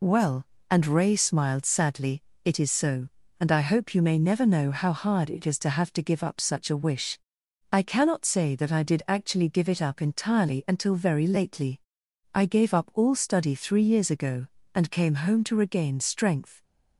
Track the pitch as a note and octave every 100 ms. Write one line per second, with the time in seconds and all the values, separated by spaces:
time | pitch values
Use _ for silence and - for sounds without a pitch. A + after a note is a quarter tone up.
0 | F#3 A3 F#3 C3 - - _ F3+ D3+ D#3
1 | G3 G#3 - D#3+ C#3 C3+ - - D#3 C#3
2 | C3+ C3+ - - - - C#3+ - D3+ C3
3 | C3 - - _ E3 D#3 C#3+ A3 - F#3+
4 | E3 D#3+ E3 A3 B3 E3+ C#3 C#3 F#3 D#3+
5 | G#3 G3 D3 - D#3+ C#3+ D3+ C#3 F3 -
6 | D3+ D#3+ E3 - - C#3 - D3 D#3+ C3
7 | - - _ _ _ _ _ G3 F#3+ A3
8 | D4+ E4 - F#3+ D#3 C3 D3 D#3+ D3+ E3
9 | - G3+ - F#3+ E3 F#3 E3+ F3+ D3+ -
10 | D3 - G#3+ A3+ E3 C3+ - F#3 G3+ F#3
11 | F3+ D3+ E3 G3 F#3 - C#3 C3+ _ _
12 | _ _ _ G3 G3 A3 A3 F3 - -
13 | A#3+ C4+ - F#3+ D#3+ C3+ - G#3 G#3+ A3+
14 | F#3+ D3+ C#3 B2+ C3 - _ F#3+ D#3+ F3
15 | E3+ C#3+ E3+ A3 G#3+ G#3+ G3+ F#3+ D3+ C3+
16 | - - G#3 C#3+ - - _ _ _